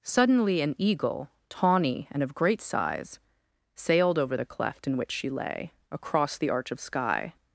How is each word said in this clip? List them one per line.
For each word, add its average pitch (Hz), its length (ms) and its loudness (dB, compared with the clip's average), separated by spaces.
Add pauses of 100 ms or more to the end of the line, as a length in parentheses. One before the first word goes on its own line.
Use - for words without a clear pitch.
Suddenly 240 580 4
an 147 180 0
eagle, 156 500 0 (180)
tawny 180 640 2
and 143 120 0
of 139 100 -4
great 190 260 2
size, 78 600 -4 (560)
sailed 175 420 2
over 131 180 0
the 123 120 -2
cleft - 420 -6
in 135 100 0
which - 140 -4
she - 180 -6
lay, - 440 -6 (180)
across 147 460 -2
the - 140 -2
arch 127 200 -2
of 123 100 -6
sky. 110 540 -4 (200)